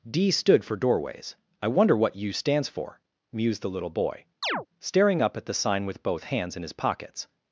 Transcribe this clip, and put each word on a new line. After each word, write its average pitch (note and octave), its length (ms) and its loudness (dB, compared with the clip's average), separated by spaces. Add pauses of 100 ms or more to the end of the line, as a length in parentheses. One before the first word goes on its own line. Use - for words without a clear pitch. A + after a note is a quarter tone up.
"D F3 220 2
stood D3+ 340 4
for A2 100 -4
doorways. F#2 600 -2 (260)
I G#2 60 -2
wonder D#3+ 280 6
what G#2+ 200 2
U G2+ 180 -4
stands C#3+ 340 0
for?" - 340 -10 (300)
mused A2+ 300 0
the G#2 80 -4
little F2 220 -4
boy, E2 340 -2 (520)
staring F#3+ 420 2
up A2 160 2
at A2 100 -10
the A2 80 -6
sign G2+ 300 0
with G2 200 -6
both F2+ 260 -2
hands F2+ 260 -4
in F2+ 60 -6
his D#2+ 120 -8
pockets. - 520 -6 (260)